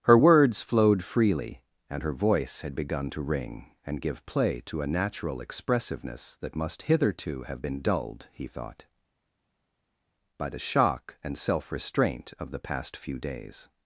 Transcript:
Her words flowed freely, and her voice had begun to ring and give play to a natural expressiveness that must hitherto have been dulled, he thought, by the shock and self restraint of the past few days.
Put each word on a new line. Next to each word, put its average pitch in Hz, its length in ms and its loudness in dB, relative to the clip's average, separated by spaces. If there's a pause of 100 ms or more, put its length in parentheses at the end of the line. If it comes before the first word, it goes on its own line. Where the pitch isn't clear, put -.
Her 120 120 12
words 143 460 8
flowed 107 420 4
freely, 82 580 0 (280)
and 71 140 -4
her 78 120 -2
voice 82 480 0
had 71 140 -8
begun 71 360 -4
to 76 100 -6
ring 64 500 -6 (120)
and 71 180 -6
give 73 260 -6
play 90 380 -2
to 78 160 -6
a 71 60 -2
natural 82 540 -4
expressiveness 62 960 -6
that 65 160 -10
must 80 280 -6
hitherto 101 600 0
have 65 200 -8
been 67 200 -6
dulled, 60 520 -4
he 64 160 -10
thought, 57 380 -12 (1500)
by 73 120 -6
the 64 100 -8
shock 87 640 0
and 71 160 -6
self - 320 -2
restraint 71 680 -2
of 65 100 -8
the 67 80 -8
past - 380 -8
few 67 240 -8
days. 58 480 -10 (160)